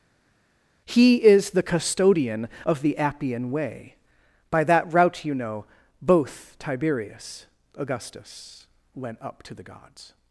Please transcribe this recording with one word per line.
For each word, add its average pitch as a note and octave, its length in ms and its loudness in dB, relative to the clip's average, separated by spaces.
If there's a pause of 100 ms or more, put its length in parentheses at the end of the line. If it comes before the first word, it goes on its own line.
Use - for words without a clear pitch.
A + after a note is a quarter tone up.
(840)
He A#3+ 400 4
is G3+ 260 6
the F#3 120 0
custodian D3+ 840 0 (180)
of D3+ 160 -2
the D3 160 -2
Appian C3 520 -4
Way; C3+ 460 -8 (540)
by D#3+ 140 0
that E3 280 2
route, F3 320 2
you D3+ 100 -4
know, A2 320 -8 (340)
both D3 580 0
Tiberius C3 880 -8 (300)
Augustus - 920 -12 (280)
went B2 280 -12
up - 220 -16
to - 100 -18
the G#2+ 80 -18
gods. - 500 -20 (180)